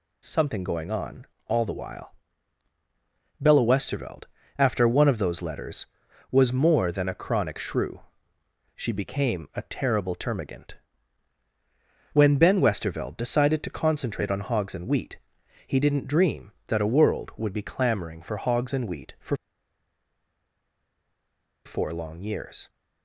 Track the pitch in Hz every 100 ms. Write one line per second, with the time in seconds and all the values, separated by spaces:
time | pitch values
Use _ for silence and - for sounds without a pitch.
0 | _ _ - - 147 104 90 82 82 104
1 | 76 - - _ - 120 107 87 53 55
2 | - _ _ _ _ _ _ _ _ _
3 | _ _ _ _ 143 147 117 135 - 85
4 | 65 - - _ _ - 135 - 120 127
5 | 147 113 95 82 85 65 64 - - _
6 | _ _ _ 131 127 127 156 143 90 95
7 | 92 92 - 110 85 - - 131 78 -
8 | - _ _ _ _ _ _ - - 101
9 | 95 143 139 90 78 - - - 131 107
10 | 92 90 - 104 76 - - - _ _
11 | _ _ _ _ _ _ _ _ _ _
12 | _ 147 147 143 170 202 127 101 101 82
13 | 65 - 120 - 147 151 - - 160 151
14 | 117 - 101 101 98 113 98 87 92 135
15 | - - _ _ _ _ _ 135 143 143
16 | 123 147 180 76 64 _ - 107 104 131
17 | 143 73 - - 110 101 - - 127 107
18 | 82 82 - 104 - 120 123 135 113 78
19 | 67 - - 139 _ _ _ _ _ _
20 | _ _ _ _ _ _ _ _ _ _
21 | _ _ _ _ _ _ - - 82 82
22 | 80 82 104 95 - - - _ _ _